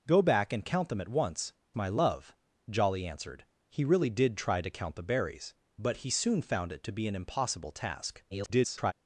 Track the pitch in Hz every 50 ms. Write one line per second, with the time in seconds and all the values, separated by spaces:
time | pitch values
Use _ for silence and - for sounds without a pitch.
0 | _ - 160 196 185 170 123 101 104 - - 131 - - - 185 175 - 120 101
1 | 90 104 117 151 143 90 78 - - - _ _ _ _ _ 117 101 95 101 123
2 | 170 123 82 - - - - _ _ _ _ _ _ - 101 113 104 98 95 95
3 | 90 85 76 - - 76 64 - - _ _ _ _ _ - - 143 135 175 185
4 | 165 123 104 110 131 127 107 - - - 95 90 87 95 - - 95 82 - -
5 | 85 87 120 131 98 78 - - - - _ _ _ _ _ - 104 123 117 -
6 | - 131 - - - 233 240 170 - - 127 95 90 85 80 71 - - 101 110
7 | 110 107 101 95 90 - - 135 131 113 - 87 78 73 - - - 98 76 -
8 | - - - - _ _ 95 98 101 - - 127 123 - - - - 101 - _
9 | _